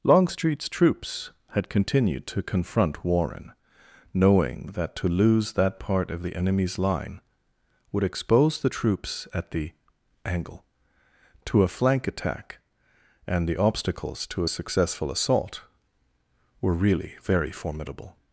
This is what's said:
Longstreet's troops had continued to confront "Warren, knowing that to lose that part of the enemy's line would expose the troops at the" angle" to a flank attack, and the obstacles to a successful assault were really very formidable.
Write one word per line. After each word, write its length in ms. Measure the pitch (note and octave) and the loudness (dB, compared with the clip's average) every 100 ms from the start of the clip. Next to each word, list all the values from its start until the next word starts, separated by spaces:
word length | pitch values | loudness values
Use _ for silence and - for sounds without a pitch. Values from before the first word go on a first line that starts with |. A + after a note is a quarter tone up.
Longstreet's 640 | - E3+ F3+ - D#3+ D3 - | 6 4 4 0 -2 -2 -8
troops 600 | - E3+ - - - - _ _ | 2 4 4 -6 -12 -14 _ _
had 200 | G#2+ - | -4 0
continued 560 | G#2 F#2+ C#3 A2 C#2 | 0 2 2 2 0
to 160 | - G2+ | -4 -6
confront 640 | - F#2 F2 - F2 - | -2 -2 0 0 0 0
"Warren, 480 | F2 F2 D#2+ - - - _ _ - - _ | 0 0 0 -6 -16 -20 _ _ -20 -20 _
knowing 560 | F2+ F#2+ G2 C2 - D2 | 4 6 6 4 -4 -8
that 240 | D2+ E2 | -6 -6
to 120 | - F2+ | -2 0
lose 460 | F2 A2 A2+ G#2+ | 4 4 4 0
that 260 | - F#2+ - | 0 0 -2
part 300 | - F#2+ F2+ | -2 -2 -2
of 160 | E2+ | -4
the 140 | F2 F2 | -6 -2
enemy's 420 | F2+ F#2+ F2+ - | 0 2 0 0
line 400 | F#2+ E2+ D2 D#2+ _ _ _ _ _ _ _ | -2 -2 -6 -14 _ _ _ _ _ _ _
would 140 | G#2 | -2
expose 560 | F#2+ - - A#2 D#3 - | -2 -4 4 4 4 2
the 80 | C3 | -2
troops 600 | - A#2 F#2+ - - - | 0 0 0 -4 -12 -8
at 200 | F#2 - | -8 -4
the" 200 | E2 D#2 _ _ _ _ _ | -6 -6 _ _ _ _ _
angle" 420 | - F2 - - _ _ _ _ _ _ _ _ | -4 -4 -4 -14 _ _ _ _ _ _ _ _
to 180 | - A2 | 0 4
a 40 | F#2 | 4
flank 400 | - B2+ C3+ - | 2 0 2 -2
attack, 520 | - - - - - _ _ _ _ _ _ - | -4 -6 -6 -12 -20 _ _ _ _ _ _ -4
and 220 | F2+ E2 | -2 0
the 80 | E2+ | 2
obstacles 720 | G#2+ - - - D2 - - | 0 0 -4 -4 -8 -10 -8
to 180 | - | -4
a 60 | E2+ | -4
successful 640 | - - - F2 - C#2+ | -4 -4 0 0 -2 -4
assault 500 | C2+ - B2+ - - - _ _ _ _ _ _ _ _ _ | -4 0 0 -2 -16 -20 _ _ _ _ _ _ _ _ _
were 140 | G2+ | -2
really 400 | E2+ G2+ F2 D#2+ - | 2 4 2 -2 -10
very 300 | - F#2 C#2+ | 0 0 0
formidable. 680 | - F2 D#2 D2+ - - - _ | -6 -8 -8 -10 -12 -16 -18 _